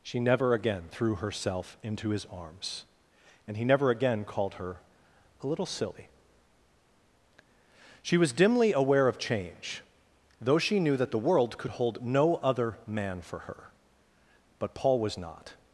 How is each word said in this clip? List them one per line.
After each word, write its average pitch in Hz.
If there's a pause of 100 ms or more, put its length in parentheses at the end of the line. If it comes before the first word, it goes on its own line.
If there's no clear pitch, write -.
She -
never 123
again 101
threw 113
herself 95
into 110
his 104
arms, 90 (640)
and 107
he 113
never 135
again 113
called 98
her 92 (600)
a 135
"little 165
silly." - (1900)
She -
was 165
dimly 220
aware 135
of 117
change, - (560)
though 127
she 202
knew 147
that 123
the 113
world 123
could -
hold 117
no 139
other 120 (100)
man 101
for 82
her. - (840)
But 104
Paul 131
was 107
not. 82 (180)